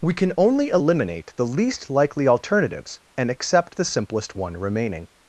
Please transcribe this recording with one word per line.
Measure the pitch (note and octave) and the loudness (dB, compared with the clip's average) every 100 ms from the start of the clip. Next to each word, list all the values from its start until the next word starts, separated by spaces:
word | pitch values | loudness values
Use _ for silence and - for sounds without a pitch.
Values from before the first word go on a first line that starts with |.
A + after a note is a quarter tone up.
"We | D#3+ | 0
can | F3 F#3 | 0 0
only | F3 G3+ C4+ C#4+ | 4 4 4 2
eliminate | F3+ D3 E3+ F#2+ E2+ - - | 4 4 2 0 -4 -10 -4
the | A#2+ | -2
least | C3+ B3 - - | 0 -2 -2 -2
likely | C#3 C#3+ - C3+ | 0 2 2 2
alternatives | A#2+ - G#3 C3 E2+ - - _ - | 2 2 0 0 -4 -14 -20 _ -4
and | B2 | -4
accept | B2+ - F3 E3+ - | -4 2 2 0 -6
the | |
simplest | F3 B2 G#2+ A2 - | -4 -4 -4 -6 -6
one | G2 F2+ F2 | -8 -8 -6
remaining." | G2 G#2+ A#2 E2 F2 _ | -4 -4 -4 -8 -14 _